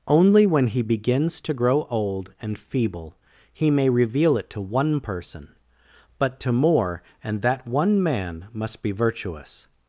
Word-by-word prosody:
Only 195 +8 +7
when 150 -9 +3
he 125 +2 -1
begins 125 +9 0
to 155 - -3
grow 130 +3 +1
old 95 -5 -4
and 105 -2 -6
feeble, 90 - -4 0.4
he 155 - +1
may 140 -2 +3
reveal 130 +6 +3
it - - -8
to 105 - -7
one 135 +10 0
person, 90 - -8 0.7
but 130 -1 -2
to 125 - -2
more, 120 - +2 0.2
and 105 -1 -4
that 130 +1 0
one 190 - +2
man 95 - -3
must 110 0 -5
be 105 - -2
virtuous.... 95 - -4
120 Hz, 160 wpm, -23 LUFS, 105-145 Hz, 0.7 s, Only